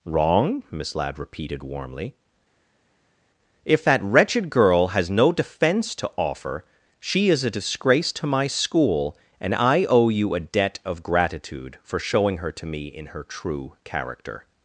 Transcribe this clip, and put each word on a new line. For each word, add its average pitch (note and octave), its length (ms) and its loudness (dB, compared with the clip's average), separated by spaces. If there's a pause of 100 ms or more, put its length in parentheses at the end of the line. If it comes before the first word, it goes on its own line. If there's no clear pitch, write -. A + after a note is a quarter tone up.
"Wrong?" F2+ 680 2
Miss D#2 240 -10
Ladd C#2+ 240 -4
repeated C#2+ 420 -10
warmly. C#2 540 -10 (1500)
"If D3 180 2
that C3+ 220 4
wretched E3+ 440 4
girl F#2 400 6
has F#2 220 0
no A#2 220 4
defense F3 640 -2
to - 200 -8
offer, D2 480 -4 (360)
she G3 280 0
is D3 140 2
a B2 80 -2
disgrace B2+ 600 0
to - 140 -6
my C3+ 200 0
school F2+ 680 0 (240)
and F#2+ 120 -2
I C3 340 2
owe A#2+ 220 6
you G#2 280 0
a F2+ 40 -2
debt G2 440 -2
of E2+ 180 -6
gratitude D#2+ 800 -2
for - 160 -8
showing G2+ 400 0
her E2 140 -6
to - 140 -12
me D2+ 200 -8
in D2 200 -14
her C#2+ 180 -14
true C#2 580 -8
character. B1 640 -10 (180)